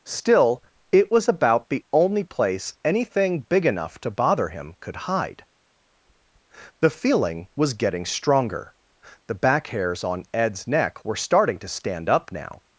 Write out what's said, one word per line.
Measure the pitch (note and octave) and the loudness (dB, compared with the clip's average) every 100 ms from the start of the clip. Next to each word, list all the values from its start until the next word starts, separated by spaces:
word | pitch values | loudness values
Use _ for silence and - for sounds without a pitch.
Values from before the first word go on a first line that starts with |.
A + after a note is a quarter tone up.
Still, | - - - A3+ B2 B2 _ _ _ | -12 -6 4 6 6 2 _ _ _
it | F#3+ G3 | 4 6
was | A3+ A3 | 2 2
about | F3+ B2 A#2 - | 2 4 2 0
the | C3 _ | -6 _
only | D3+ F#3 G#3 | 2 2 0
place | G3 - G#2 F#2+ - - | -4 -2 0 0 -8 -6
anything | D3+ G#3 B3 G3+ F#3+ F3 | -2 -2 -2 0 0 -2
big | - F#3+ E3 | 0 2 2
enough | F#2 D#2+ - | 0 -6 -8
to | A#2+ | -8
bother | G#2 C3 F3+ E2+ | -2 0 0 -2
him | D#2+ D2 F#2 | -6 -14 -14
could | - - | -14 -12
hide. | - F#3+ F#2+ - _ _ _ _ _ _ _ _ _ _ _ - - _ | -6 -6 -6 -10 _ _ _ _ _ _ _ _ _ _ _ -20 -20 _
The | D#3+ | 0
feeling | - B3+ B3 F#2+ E2 F2 | 0 0 0 0 -4 -10
was | - D3 | -2 -2
getting | A2 G#2 F2 F2 | 0 -2 -2 -6
stronger, | - - C3+ A#2 F2 - _ _ _ - - - | -4 0 2 0 -8 -12 _ _ _ -20 -20 -10
the | G#2 | 0
back | C3 D3 - | 2 2 -2
hairs | A2+ F2+ F2+ F#2+ | -4 -2 -2 -4
on | F2+ - | -6 -4
Ed's | A2 A2+ F#2+ - | -2 -2 -2 -2
neck | D3+ F#2+ - | -2 -2 -4
were | A2 G#2 | -8 -6
starting | - F3 F#3 F#2 | 2 2 2 -2
to | - | -10
stand | - G#2+ E2+ E2+ | -8 -6 -6 0
up | C#3+ - | 0 -2
now. | F2+ - - _ | -12 -12 -18 _